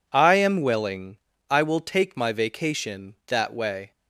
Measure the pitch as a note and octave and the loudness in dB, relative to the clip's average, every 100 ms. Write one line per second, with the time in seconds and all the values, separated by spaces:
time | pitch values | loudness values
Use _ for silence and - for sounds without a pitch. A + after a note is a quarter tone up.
0 | _ C3+ D#3+ G3 G3 F#3+ C3+ A2 G#2 F#2+ | _ 4 6 6 4 2 0 0 -2 -6
1 | F#2+ G2+ _ _ _ C#3+ D#3 D#3+ D#3 G3 | -12 -18 _ _ _ 0 2 -2 0 -2
2 | F#3+ - A#2 A2 A2+ - D#3+ D3+ A2+ G2 | -2 -2 -4 0 -4 -2 -6 -4 -8 -10
3 | G2 - - A#2+ G#2 A2+ A2 G2 G2 _ | -14 -20 -4 -2 -2 -4 -6 -6 -12 _